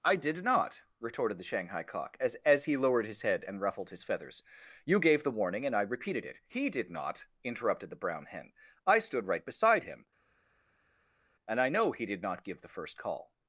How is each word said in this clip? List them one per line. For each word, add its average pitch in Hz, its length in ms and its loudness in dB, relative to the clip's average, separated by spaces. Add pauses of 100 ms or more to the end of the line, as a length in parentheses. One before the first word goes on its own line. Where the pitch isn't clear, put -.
"I 180 120 6
did 160 280 -2
not," 214 380 2 (180)
retorted 113 380 0
the 90 60 -10
Shanghai 90 400 -2
Cock, - 360 -6
as 127 140 2 (120)
as 143 180 6
he 143 140 2
lowered 127 260 4
his 107 160 -8
head 98 280 2
and 98 120 -8
ruffled 95 300 -2
his 90 140 -12
feathers. 76 400 -6 (420)
"You 190 140 4
gave 151 240 6
the 143 80 0
warning 104 340 -2
and 127 100 -2
I 104 60 4
repeated 120 420 -4
it." - 260 -14
"He 277 200 -2
did 135 220 -4
not," 76 340 -6 (180)
interrupted 113 460 -2
the - 80 -14
Brown 80 300 -6
Hen. - 260 -14 (320)
"I 214 140 6
stood 120 280 -2
right 87 160 2
beside 220 420 2
him, 65 200 -14 (1400)
and 113 140 0
I 127 80 4
know 165 240 2
he 113 140 -6
did 95 160 -4
not 92 220 -4
give 92 180 -10
the - 100 -20
first 82 240 -10
call." - 380 -8 (140)